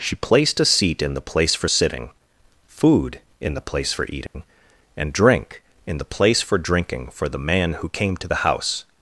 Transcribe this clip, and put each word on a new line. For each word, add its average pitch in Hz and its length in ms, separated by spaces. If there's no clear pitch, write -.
She - 140
placed - 440
a 156 60
seat 85 380
in 71 100
the 67 80
place - 320
for - 160
sitting, 69 440
food 110 500
in 76 120
the 67 80
place 71 300
for - 160
eating, - 380
and 76 160
drink 104 500
in - 120
the - 80
place 110 360
for - 160
drinking 80 560
for - 140
the 69 120
man 85 340
who - 160
came 98 260
to 87 140
the - 180
house. - 380